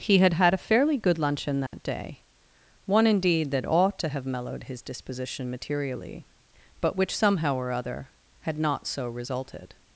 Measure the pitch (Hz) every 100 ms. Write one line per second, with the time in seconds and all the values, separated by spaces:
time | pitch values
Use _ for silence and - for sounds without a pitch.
0 | - 196 185 165 180 185 - 226 294 277
1 | 185 160 147 143 - 139 135 - - 127
2 | - - _ _ _ _ _ _ - 208
3 | 226 208 180 165 147 135 - 165 190 -
4 | 160 135 131 127 123 127 120 131 - 123
5 | - 127 127 - 123 127 - 143 139 123
6 | - - - _ _ _ - - 165 190
7 | 190 - 208 190 156 131 127 123 123 127
8 | 135 _ _ _ - 151 156 139 - -
9 | 123 120 123 127 131 - 92 - _